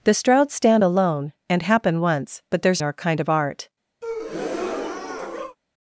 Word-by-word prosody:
The 215 - +5
Strouds 270 +6 +4
stand 225 -4 +5
alone, 175 -6 +1 0.2
and 180 0 +2
happen 190 -3 +2
once 165 -6 -2
but 185 - -1
there's 185 -3 +3
our 145 0 -2
kind 160 +2 -2
of 160 - -4
art." 155 -3 -1
175 Hz, 135 wpm, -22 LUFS, 155-210 Hz, 0.2 s, The